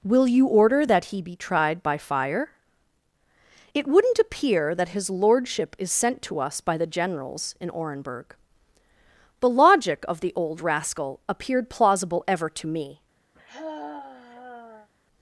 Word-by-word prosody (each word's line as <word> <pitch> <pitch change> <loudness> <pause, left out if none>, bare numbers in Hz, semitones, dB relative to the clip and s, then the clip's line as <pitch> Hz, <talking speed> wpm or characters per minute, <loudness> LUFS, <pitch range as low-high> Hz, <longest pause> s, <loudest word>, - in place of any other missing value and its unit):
Will 255 +6 +4
you 255 +2 +5
order 225 +7 +5
that 180 -11 +3
he 200 - -8
be 175 -1 -13
tried 155 0 -1
by 150 -1 -2
fire? 140 - -3 1.2
It 290 -1 -2
wouldn't 440 - +4
appear 215 - 0
that 180 0 -2
his 200 +1 -4
lordship 230 +6 +1
is 190 -3 -5
sent 240 +6 +1
to - - -7
us 140 +2 -4
by 170 -2 -2
the 165 0 -2
Generals 165 -3 -5
in 175 - -8
Orenburg." 150 -5 -10 1.1
The 250 - +4
logic 290 - +6
of 170 -1 -6
the 180 -1 -4
old 160 -2 -5
rascal 150 -4 -3
appeared 255 +4 -3
plausible 195 -5 +1
ever 175 -4 -1
to 160 +1 -10
me. 155 -3 -8
180 Hz, 140 wpm, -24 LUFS, 160-245 Hz, 1.2 s, logic